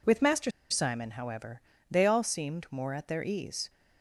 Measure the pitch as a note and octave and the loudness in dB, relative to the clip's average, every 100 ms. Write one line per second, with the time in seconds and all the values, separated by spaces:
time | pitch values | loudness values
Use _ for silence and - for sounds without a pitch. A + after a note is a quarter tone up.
0 | - A3+ C#4+ D4+ - - _ - C#3+ A#2+ | 4 4 4 4 -2 -8 _ -2 0 -2
1 | A2+ A2+ B2 A2+ A2+ A#2+ _ _ _ F3 | -6 -6 -6 -6 -8 -14 _ _ _ 4
2 | G3 A3+ A3 - C#3+ E3 - C3+ C3+ C#3 | 6 4 2 -4 -4 -6 -8 -6 -4 -6
3 | - D#3+ - G3+ - - - _ _ _ | -4 -4 -2 -4 -6 -8 -8 _ _ _